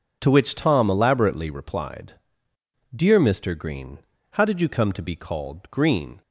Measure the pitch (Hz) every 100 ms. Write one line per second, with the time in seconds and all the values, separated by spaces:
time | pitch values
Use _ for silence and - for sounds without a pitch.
0 | _ _ 139 139 - - 160 143 107 98
1 | 117 - 104 69 80 69 - 90 71 -
2 | - - _ _ _ _ _ _ _ 117
3 | 175 220 123 92 101 80 80 69 65 69
4 | _ _ _ - 208 180 165 - 104 -
5 | 85 80 - 80 69 80 - - 156 98
6 | 65 - _